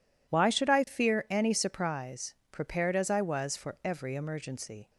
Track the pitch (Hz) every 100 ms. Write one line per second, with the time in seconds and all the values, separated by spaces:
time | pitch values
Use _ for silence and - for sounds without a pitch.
0 | _ _ _ 160 202 - 269 277 269 -
1 | 233 220 - 202 226 214 196 - 175 147
2 | 127 127 - _ _ - 151 175 175 185
3 | 190 202 185 143 139 - 151 - 185 175
4 | 131 135 151 156 143 131 - 107 104